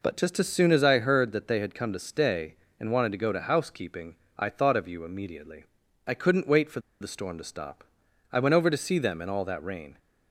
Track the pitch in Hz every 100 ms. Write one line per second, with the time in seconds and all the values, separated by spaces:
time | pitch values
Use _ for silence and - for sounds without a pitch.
0 | - - 180 - 180 - 175 156 143 131
1 | 120 135 120 104 - 113 101 - 117 92
2 | - - 143 87 80 _ _ _ 110 123
3 | 117 98 110 92 - 160 139 - 87 87
4 | 82 - _ - 104 - 139 117 87 87
5 | 82 95 98 78 76 78 _ _ _ _
6 | - 123 180 185 - 151 151 123 - _
7 | 101 - 95 82 80 85 73 - _ _
8 | _ _ _ 123 135 165 170 147 - 180
9 | 117 82 90 98 92 85 85 92 73 67
10 | _ _ _